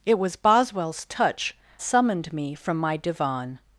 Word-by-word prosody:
It 225 +1 +4
was 190 -3 -2
Boswell's 215 -8 +3
touch - - -1 0.3
summoned 215 -10 +2
me 145 -2 -6
from 170 +2 -3
my 160 -1 0
divan. 135 -6 -4
165 Hz, 145 wpm, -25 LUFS, 150-210 Hz, 0.3 s, It